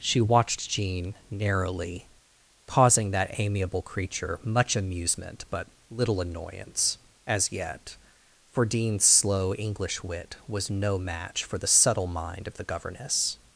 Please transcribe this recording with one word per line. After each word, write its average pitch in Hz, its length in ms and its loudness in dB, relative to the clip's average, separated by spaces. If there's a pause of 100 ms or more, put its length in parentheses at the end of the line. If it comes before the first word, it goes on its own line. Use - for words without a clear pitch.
She - 160 2
watched 117 480 4
Jean 92 460 -4 (160)
narrowly, 92 760 -2 (580)
causing 117 460 6
that 95 280 -2
amiable 98 440 0
creature 87 600 -6
much 113 320 2
amusement 90 760 -4
but 85 160 -6 (240)
little 113 300 0
annoyance, 87 760 -4 (300)
as 104 240 0
yet, - 460 -8 (520)
for 123 160 2
Dean's 113 400 0
slow 98 480 4
English 101 500 -4
wit 87 340 -10 (100)
was 104 240 -4
no 101 260 0
match 90 460 -6
for - 160 -6
the - 80 -2
subtle 104 400 4
mind 85 400 -6
of - 80 -10
the - 80 -10
governess. - 720 -4 (180)